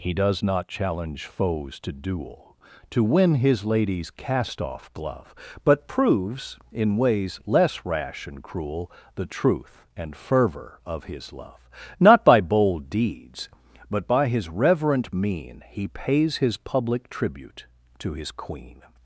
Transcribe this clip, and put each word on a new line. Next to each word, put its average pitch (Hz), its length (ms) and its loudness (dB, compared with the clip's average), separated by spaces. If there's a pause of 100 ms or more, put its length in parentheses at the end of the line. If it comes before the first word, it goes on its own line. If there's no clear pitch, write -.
He 90 140 -4
does 98 260 0
not 95 260 0
challenge 85 600 -6
foes 78 540 -4
to - 100 -8
duel, 71 640 -10 (340)
To 120 140 0
win 165 320 4
his 123 300 2
lady's 98 440 -2
cast - 500 -6
off 65 360 -10
glove, 73 400 -10 (280)
But 143 240 4
proves 131 720 -2 (140)
in 107 260 0
ways 107 480 0
less 156 400 2
rash 76 400 -4
and 71 160 -14
cruel, 82 500 -8 (220)
The 92 140 -6
truth - 580 -2 (100)
and 78 200 -10
fervor 107 720 0
of 80 160 -6
his - 280 -12
love. - 380 -18 (300)
Not 214 260 10
by 123 160 10
bold 90 480 2
deeds, 92 580 -4 (440)
but 101 160 -4
by 135 200 2
his 113 220 -2
reverent 143 640 2
mien, 90 560 -4
He 101 180 -6
pays 147 500 -2
his 120 200 0
public 123 500 -2
tribute 69 600 -8 (320)
to - 140 -6
his 76 180 -8
Queen. 67 500 -14 (240)